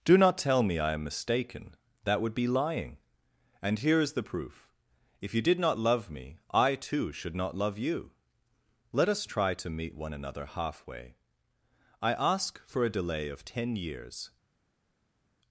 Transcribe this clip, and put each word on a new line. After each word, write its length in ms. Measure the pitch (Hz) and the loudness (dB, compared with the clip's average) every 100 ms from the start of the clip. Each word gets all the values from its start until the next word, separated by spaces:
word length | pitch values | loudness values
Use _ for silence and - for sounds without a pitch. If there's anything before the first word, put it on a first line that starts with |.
Do 140 | - 185 | 8 8
not 220 | 185 185 | 8 4
tell 240 | 139 131 | 2 4
me 160 | 104 82 | 4 2
I 140 | 78 | 2
am 100 | 78 | 0
mistaken! 720 | 76 - - 123 120 - - - _ _ | -4 -6 -2 -2 -2 -10 -14 -20 _ _
That 160 | 101 101 | 0 0
would 120 | 113 | 0
be 140 | 113 123 | 0 0
lying. 500 | 127 156 147 69 71 _ _ _ _ _ _ | 2 0 -2 -6 -12 _ _ _ _ _ _
And 160 | 101 107 | 0 2
here 240 | 143 160 | 4 4
is 120 | 151 | 4
the 100 | - | 0
proof: 480 | 107 87 65 - _ _ _ _ _ _ | -4 -6 -6 -12 _ _ _ _ _ _
if 140 | 101 | -2
you 60 | 113 | 0
did 180 | 135 180 | 2 2
not 180 | 170 113 | 2 2
love 320 | 113 120 104 | 2 2 0
me, 280 | 71 64 82 _ | -12 -12 -18 _
I, 240 | 107 131 | 2 2
too, 360 | 139 - 147 95 | 0 -4 -2 -2
should 240 | - 87 | -4 -6
not 220 | 85 92 95 | -4 -4 -2
love 200 | 104 101 | -4 -2
you! 340 | 131 160 - _ _ _ _ _ _ _ _ | -4 -4 -8 _ _ _ _ _ _ _ _
Let 160 | 120 180 | 0 2
us 160 | 202 | 0
try 300 | - - 95 | -2 0 0
to 140 | 90 87 | 0 -4
meet 260 | 80 82 | -4 -6
one 180 | - 78 | -6 -8
another 320 | 73 69 71 | -6 -8 -8
halfway. 680 | 71 - 82 - - 60 62 - _ _ _ _ _ _ _ _ | -8 -4 -6 -6 -14 -14 -14 -20 _ _ _ _ _ _ _ _
I 120 | 110 | -2
ask 520 | 120 143 190 - - | 0 0 0 -4 -10
for 200 | - 127 | -6 0
a 100 | 117 | 0
delay 320 | 101 87 78 73 | 0 -2 -2 -4
of 160 | 71 | -6
ten 320 | - 117 120 | -8 -6 -4
years. 560 | 110 85 65 60 - - _ _ _ _ _ _ _ _ _ _ _ _ | -2 -4 -8 -10 -14 -16 _ _ _ _ _ _ _ _ _ _ _ _